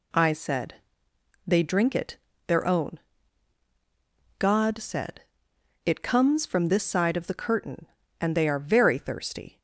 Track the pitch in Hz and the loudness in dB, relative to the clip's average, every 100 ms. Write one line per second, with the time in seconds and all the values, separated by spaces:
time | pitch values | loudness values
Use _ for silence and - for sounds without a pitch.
0 | _ - 160 156 - 135 117 - _ _ | _ 0 0 0 -4 -4 -4 -14 _ _
1 | _ _ _ _ - 170 156 185 247 - | _ _ _ _ 0 0 2 0 0 -2
2 | - - _ _ - 170 - 175 147 165 | -6 -14 _ _ -2 0 2 0 -2 -10
3 | _ _ _ _ _ _ _ _ _ _ | _ _ _ _ _ _ _ _ _ _
4 | _ _ _ _ 196 214 220 220 - 156 | _ _ _ _ 2 2 0 -2 -6 -6
5 | - - _ _ _ _ _ _ - 160 | -8 -12 _ _ _ _ _ _ -2 -2
6 | - 247 262 302 - 180 170 202 - 180 | 2 4 4 2 0 0 2 0 0 -2
7 | 170 170 165 - - 226 - - 165 _ | 0 -2 -6 -8 -2 -4 -4 -14 -16 _
8 | _ _ 165 160 156 143 147 226 202 117 | _ _ -2 0 0 -2 2 4 4 2
9 | - 110 - - - _ | -4 -8 -8 -10 -14 _